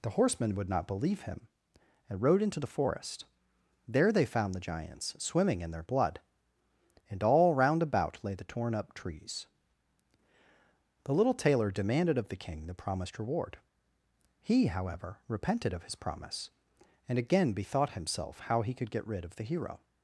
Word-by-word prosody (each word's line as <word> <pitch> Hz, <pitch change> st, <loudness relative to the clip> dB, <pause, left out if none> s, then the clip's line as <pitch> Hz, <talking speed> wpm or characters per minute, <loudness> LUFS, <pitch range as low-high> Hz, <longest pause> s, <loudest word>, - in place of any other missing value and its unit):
The -, -, -4 dB
horsemen 160 Hz, -, +3 dB
would 100 Hz, -1 st, -4 dB
not 90 Hz, -4 st, -1 dB
believe 165 Hz, -, -1 dB
him, 115 Hz, 0 st, -10 dB, 0.6 s
and 95 Hz, -, -7 dB
rode 165 Hz, +10 st, +6 dB
into 210 Hz, -2 st, 0 dB
the -, -, -4 dB
forest; -, -, -3 dB, 0.6 s
there -, -, +5 dB
they 180 Hz, -10 st, +5 dB
found 105 Hz, -5 st, -1 dB
the -, -, -6 dB
giants 85 Hz, -3 st, -6 dB
swimming -, -, +2 dB
in 85 Hz, -, -7 dB
their 80 Hz, -1 st, -9 dB
blood, -, -, +1 dB, 0.9 s
and 100 Hz, 0 st, -7 dB
all 165 Hz, +9 st, +8 dB
round 150 Hz, +4 st, +5 dB
about 150 Hz, -5 st, 0 dB
lay 100 Hz, -2 st, -4 dB
the 95 Hz, -, -11 dB
torn 120 Hz, -1 st, -3 dB
up 105 Hz, -, -5 dB
trees. 80 Hz, -5 st, -8 dB, 1.6 s
The 135 Hz, -, -1 dB
little 235 Hz, -, +5 dB
tailor 130 Hz, -, +4 dB
demanded 120 Hz, -, +2 dB
of 115 Hz, -5 st, -1 dB
the 95 Hz, -, -7 dB
king 80 Hz, -4 st, -11 dB
the 90 Hz, -, -9 dB
promised 95 Hz, -1 st, -6 dB
reward; 135 Hz, +10 st, -4 dB, 0.8 s
he, 240 Hz, +2 st, +4 dB
however, 90 Hz, +1 st, -6 dB
repented 180 Hz, -, -1 dB
of 85 Hz, -, -9 dB
his -, -, -7 dB
promise, -, -, -7 dB, 0.6 s
and 125 Hz, -, -1 dB
again 155 Hz, -, +4 dB
bethought 135 Hz, +9 st, 0 dB
himself 85 Hz, -2 st, -5 dB
how 115 Hz, 0 st, +1 dB
he 125 Hz, -, -3 dB
could 125 Hz, -3 st, -6 dB
get -, -, -4 dB
rid 100 Hz, -5 st, -6 dB
of 85 Hz, -, -17 dB
the 110 Hz, -, -7 dB
hero. 170 Hz, +9 st, -5 dB
110 Hz, 170 wpm, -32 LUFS, 95-150 Hz, 1.6 s, all